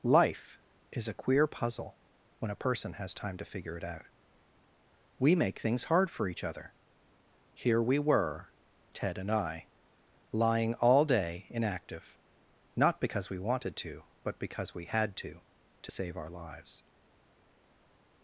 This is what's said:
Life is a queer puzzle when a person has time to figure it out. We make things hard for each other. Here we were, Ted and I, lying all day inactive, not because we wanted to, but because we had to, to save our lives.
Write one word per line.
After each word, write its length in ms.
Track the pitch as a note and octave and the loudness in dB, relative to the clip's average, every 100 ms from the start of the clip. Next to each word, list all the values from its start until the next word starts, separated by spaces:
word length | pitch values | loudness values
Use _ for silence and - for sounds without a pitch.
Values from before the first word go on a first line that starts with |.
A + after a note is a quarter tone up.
Life 540 | A#2+ D3+ B2 D#2+ - - _ _ _ | 6 6 6 0 -14 -20 _ _ _
is 160 | - A2 | -4 -4
a 60 | |
queer 320 | - - C3+ | -2 2 4
puzzle 540 | D3+ - A#2+ - D#2+ _ _ _ _ _ | 4 0 -2 -2 -6 _ _ _ _ _
when 100 | G#2+ | -6
a 160 | G2+ | -2
person 300 | C3 A#2+ G2 | 0 0 -2
has 200 | - F#2+ | -6 -4
time 240 | - G#2 F#2 | -4 -4 -6
to 60 | |
figure 340 | - G2 F2 E2+ | -8 -8 -8 -8
it 60 | |
out. 220 | F2 E2 - _ _ _ _ _ _ _ _ _ _ _ | -8 -8 -14 _ _ _ _ _ _ _ _ _ _ _
We 160 | C3+ | 4
make 240 | F3 G2+ - | 4 2 0
things 260 | A#2 B2 | -2 0
hard 240 | - E3+ F#3+ | 2 2 2
for 200 | - G2 | -2 -4
each 120 | F2 | -4
other. 320 | E2+ D2+ - _ _ _ _ _ _ _ _ | -6 -8 -14 _ _ _ _ _ _ _ _
Here 280 | - B2 A2+ | -2 2 4
we 180 | A#2 C#3+ | 4 2
were, 540 | D3 B2 E2 D#2 - _ _ _ _ | 4 4 2 -4 -12 _ _ _ _
Ted 240 | - G2+ F2+ | -4 -4 -2
and 120 | F#2+ | 0
I, 380 | A2 E2+ E2 - _ _ _ _ _ _ | 0 0 -6 -14 _ _ _ _ _ _
lying 420 | A2 A2+ A2+ A2+ | 2 2 4 0
all 280 | A#2 A#2+ C3+ | 4 6 6
day 440 | D3+ A#2 E2+ F2 - | 6 2 0 -6 -6
inactive, 680 | A#2 A2 F#2 - E2 - - _ _ _ _ _ - | -2 -2 -2 -8 -14 -14 -20 _ _ _ _ _ 2
not 240 | D3+ - | 2 2
because 280 | B2+ G#2 F#2+ | -2 -2 -4
we 100 | F#2 | -4
wanted 360 | G#2 - F#2+ - | -2 -2 -2 -6
to, 280 | E2+ D2+ - _ | -8 -12 -16 _
but 160 | - - | -8 -6
because 340 | G2 - F#2+ | -8 -6 -6
we 120 | F2+ | -8
had 320 | F2 A2+ A2 - | -2 0 0 -2
to, 240 | - E2+ _ _ _ _ | -8 -12 _ _ _ _
to 120 | - | -4
save 280 | - F2+ E2+ | -2 -2 -6
our 140 | D#2 | -8
lives. 520 | F2 E2 D#2 - - _ _ _ _ _ _ _ _ _ _ _ _ _ _ | -10 -12 -12 -10 -12 _ _ _ _ _ _ _ _ _ _ _ _ _ _